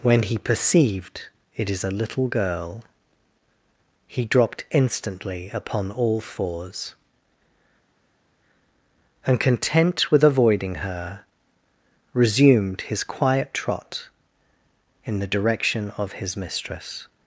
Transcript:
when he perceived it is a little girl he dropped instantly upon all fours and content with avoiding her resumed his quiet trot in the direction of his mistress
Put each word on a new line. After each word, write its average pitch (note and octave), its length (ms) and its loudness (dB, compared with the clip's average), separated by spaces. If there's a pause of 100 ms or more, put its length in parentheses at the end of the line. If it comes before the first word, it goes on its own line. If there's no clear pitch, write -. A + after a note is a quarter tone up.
when A#2+ 220 4
he G#2 160 -4
perceived A2+ 880 0 (280)
it G#2 140 -4
is F#2+ 140 -4
a F#2+ 80 -4
little A2 360 -4
girl F#2 560 -4 (1200)
he B2 180 -4
dropped A#2 460 2
instantly G2 840 -2
upon G2+ 380 -4
all A2 280 0
fours F#2 760 -8 (2250)
and B2+ 120 4
content E3 760 2
with C#3+ 100 8
avoiding A2 540 4
her F2+ 480 -8 (880)
resumed A2+ 680 4
his - 200 -6
quiet C3+ 500 -2
trot - 560 -8 (920)
in G#2 160 -4
the G2 80 -2
direction G#2 680 -2
of G2+ 160 -4
his - 240 -8
mistress - 720 -10 (180)